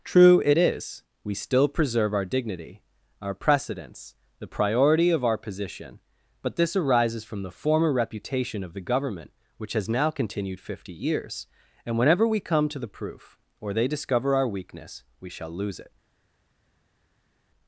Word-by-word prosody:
True 180 0 +9
it 145 +1 +5
is, 175 - 0 0.2
we 105 - -4
still 130 +7 +3
preserve 120 -8 0
our 100 -1 0
dignity, 95 -6 -5 0.4
our 100 -1 -5
precedence, 140 -4 -1 0.2
the - - -10
priority 140 +11 +3
of 160 -6 +1
our 115 -2 +2
position, 100 -3 -9 0.4
but - - -4
this 170 +1 +1
arises 120 - +2
from 105 -3 -8
the 95 - -8
former 155 - +2
reputation 120 -2 -3
of 85 -3 -11
the 100 - -8
government, 125 - -3 0.3
which 110 -1 -7
has 110 -4 -1
now 125 +7 +2
continued 100 - -4
fifty - - -11
years; - - -4 0.4
and 115 -1 -2
whenever 165 - +5
we 220 -1 +1
come 155 -5 +1
to 145 -1 -7
the 120 - -6
proof, 100 - -12 0.2
or 100 -1 -5
they 115 +2 +2
discover 135 -2 0
our 135 -1 +2
weakness 95 - -10 0.2
we 90 - -12
shall 80 -2 -9
lose 100 +2 -5
it. - - -17
120 Hz, 160 wpm, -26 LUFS, 100-145 Hz, 0.4 s, True